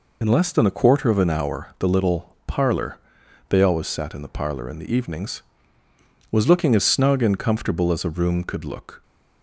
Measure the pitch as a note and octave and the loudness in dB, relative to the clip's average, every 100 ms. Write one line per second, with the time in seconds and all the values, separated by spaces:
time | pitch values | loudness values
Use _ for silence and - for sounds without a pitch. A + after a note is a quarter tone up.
0 | _ _ A2 B2+ F3+ - G#2+ - A#2+ C#3 | _ _ 0 2 2 2 2 4 4 4
1 | B2 G2+ F2+ D#2 D2 C#2 - - F#2+ F#2+ | 2 2 2 0 -2 -6 -10 -4 0 2
2 | F#2 E2+ - _ - - C3+ E2+ A1+ - | 0 -2 -6 _ -8 -2 0 0 -4 -10
3 | _ _ _ _ _ F#2+ F#2+ E2 D#2 - | _ _ _ _ _ 2 4 2 -4 -8
4 | D2 D2 C#2+ - D2+ C#2 B1 D#2 D#2+ A#2+ | -8 -8 -10 -6 -4 -4 -8 -10 -4 -4
5 | B2 D#2+ G2+ - _ _ _ _ _ _ | -4 -8 -8 -10 _ _ _ _ _ _
6 | _ _ _ A2 A#2+ F3 - A2 - - | _ _ _ 0 4 4 4 2 2 0
7 | C3+ C3+ A2+ F#2+ - A2 - E2+ F2 E2 | 2 2 0 0 -2 -2 -2 0 0 0
8 | F2+ E2 F2 F2 F2 F2 D#2 - - - | -4 0 0 0 -4 -8 -8 -10 -14 -20
9 | _ _ _ _ | _ _ _ _